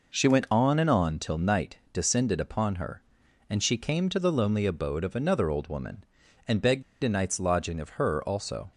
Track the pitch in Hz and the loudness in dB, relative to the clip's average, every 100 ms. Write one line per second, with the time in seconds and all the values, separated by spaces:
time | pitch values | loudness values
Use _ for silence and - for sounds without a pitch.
0 | _ - 139 131 - 110 131 151 160 113 | _ 0 4 4 4 2 4 2 4 4
1 | 82 78 - 80 92 101 69 - _ 92 | 2 -2 -4 0 2 0 -2 -12 _ -4
2 | - 123 127 82 - - 107 90 80 - | 0 0 0 -2 -4 -2 -2 -2 -8 -10
3 | _ _ _ _ _ 104 - 117 - 160 | _ _ _ _ _ -2 0 -2 0 -2
4 | 185 190 180 147 104 104 101 78 73 73 | 0 0 0 2 2 2 0 0 -4 -2
5 | 90 117 156 175 82 73 73 71 57 104 | -4 -2 -2 0 2 0 -4 -8 -8 -12
6 | - _ _ _ - 110 120 135 - _ | -18 _ _ _ -2 2 2 0 -4 _
7 | 127 98 95 - 92 87 82 82 73 - | -2 0 -2 0 2 2 0 -6 -8 -2
8 | 131 76 - 98 - 55 - | 0 0 -2 -4 -4 -8 -8